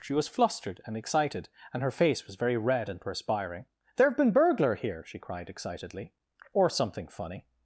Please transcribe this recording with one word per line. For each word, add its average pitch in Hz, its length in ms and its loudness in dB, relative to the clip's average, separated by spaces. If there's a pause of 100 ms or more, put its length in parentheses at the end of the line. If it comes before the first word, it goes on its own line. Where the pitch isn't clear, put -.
She - 120 -6
was 147 140 2
flustered - 580 0
and 113 120 -6
excited, 139 520 -2 (240)
and 131 100 -4
her 135 80 0
face 151 340 2
was 98 100 -14
very 120 220 0
red 113 320 0
and 92 100 -8
perspiring. 98 640 -6 (320)
"There've 262 200 4
been 262 140 6
burglar 202 440 4
here," 85 300 -6
she - 140 -12
cried 87 300 -10
excitedly, - 640 -10 (400)
"or 190 160 6
something 101 380 -2
funny! 92 380 -10 (200)